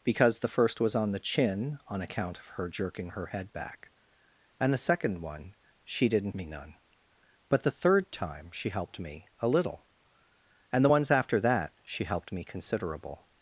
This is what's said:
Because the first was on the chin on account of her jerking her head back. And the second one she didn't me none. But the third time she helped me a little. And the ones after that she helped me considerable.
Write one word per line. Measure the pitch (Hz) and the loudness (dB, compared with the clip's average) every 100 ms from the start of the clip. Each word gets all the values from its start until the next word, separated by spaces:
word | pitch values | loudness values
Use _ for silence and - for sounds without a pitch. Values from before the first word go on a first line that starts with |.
Because | - 107 120 113 | 0 4 4 4
the | 117 | -2
first | - 113 - | 2 2 4
was | 113 | 0
on | 113 107 | 2 0
the | 98 | -2
chin | - - 120 98 135 143 - | -2 2 2 2 -4 -6 -8
on | 101 | -6
account | 87 - 90 87 | -4 -4 -4 -8
of | - | -12
her | - 90 | -8 -6
jerking | - 95 - 90 | -4 -4 -4 -8
her | 98 85 | -8 -8
head | 101 95 | -8 -8
back. | - 71 - - _ _ _ _ _ _ _ | -10 -10 -12 -20 _ _ _ _ _ _ _
And | 131 | 0
the | 135 | 2
second | - 170 120 87 | 2 2 0 -4
one | 80 76 80 - _ _ | -8 -10 -16 -20 _ _
she | - - 117 | -10 0 4
didn't | 107 101 | 4 0
me | 95 78 | -6 -8
none. | 76 71 - _ _ _ _ _ _ _ | -10 -14 -20 _ _ _ _ _ _ _
But | 139 | 2
the | 147 | 2
third | - 175 196 - | 0 2 2 0
time | - 82 76 82 | -8 -8 -8 -12
she | - 110 | -6 -6
helped | 95 87 - | -4 -6 -8
me | 82 76 _ _ | -10 -12 _ _
a | 117 | 2
little. | 151 170 - _ _ _ _ _ _ _ _ _ | 2 0 -8 _ _ _ _ _ _ _ _ _
And | 127 | 4
the | 139 | 6
ones | 147 143 | 6 6
after | 139 - 110 | 2 4 2
that | 117 120 76 _ | 4 2 0 _
she | - - | -12 -6
helped | 87 90 - | -2 -2 -4
me | 92 | -8
considerable. | 85 92 - 110 90 76 69 71 _ _ | -8 -6 -2 -2 -2 -6 -10 -12 _ _